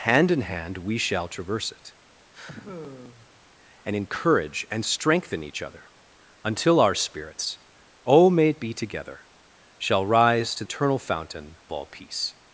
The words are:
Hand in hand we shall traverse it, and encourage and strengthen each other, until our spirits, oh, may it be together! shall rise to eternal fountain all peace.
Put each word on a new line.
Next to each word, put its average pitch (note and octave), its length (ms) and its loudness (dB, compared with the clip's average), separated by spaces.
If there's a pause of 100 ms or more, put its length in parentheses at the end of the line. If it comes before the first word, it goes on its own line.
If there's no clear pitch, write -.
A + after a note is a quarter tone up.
Hand C#3+ 300 4
in D3 100 2
hand F#2 380 -8
we G2+ 180 -4
shall F2+ 300 -2
traverse F#2+ 440 -6
it, - 220 -20 (1900)
and G#2 100 -2
encourage G2+ 760 0
and A2 140 -4
strengthen D#3 580 -2
each D2 200 -10
other, - 220 -14 (600)
until D#3 340 2
our G#2 140 6
spirits, - 640 -8 (480)
oh, E3 240 8
may D#3+ 220 4
it D3 100 -6
be A2+ 140 -6
together! D#2 480 -10 (560)
shall G2 260 2
rise A#2 500 4
to - 120 -8
eternal C3+ 360 -2
fountain D#2+ 580 -8 (160)
all C#2+ 140 -6
peace. - 500 -12 (180)